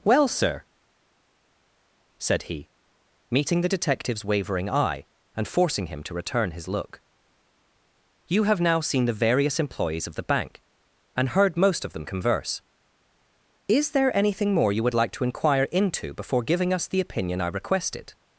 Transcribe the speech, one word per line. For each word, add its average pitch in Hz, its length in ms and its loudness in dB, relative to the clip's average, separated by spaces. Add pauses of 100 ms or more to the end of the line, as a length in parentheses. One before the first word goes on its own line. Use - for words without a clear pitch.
"Well, 269 240 6
sir," 78 380 0 (1500)
said - 260 0
he, 73 240 -8 (640)
meeting 151 320 2
the 175 120 0
detective's 127 500 -2
wavering 98 440 0
eye 95 380 -2 (280)
and 110 140 -4
forcing 165 380 0
him 76 180 -10
to - 100 -10
return 95 360 -2
his 80 180 -10
look, 95 320 -6 (1300)
"you 202 160 2
have 202 160 2
now 165 220 2
seen 131 240 0
the 113 120 -2
various 127 400 2
employees 85 480 -2
of 82 80 -10
the 92 80 -6
bank 101 400 -4 (540)
and 131 140 0
heard 190 260 2
most 180 280 2
of - 100 -8
them 78 100 -6
converse. 92 600 -2 (1040)
Is 277 240 2
there 269 240 2
anything 202 380 2
more 110 180 4
you 110 100 0
would 120 120 0
like 117 180 2
to - 120 -4
inquire 135 400 2
into - 480 -2
before - 300 -2
giving 175 300 0
us 180 160 -2
the 185 120 0
opinion 92 400 -2
I 87 60 0
requested?" - 680 -4 (240)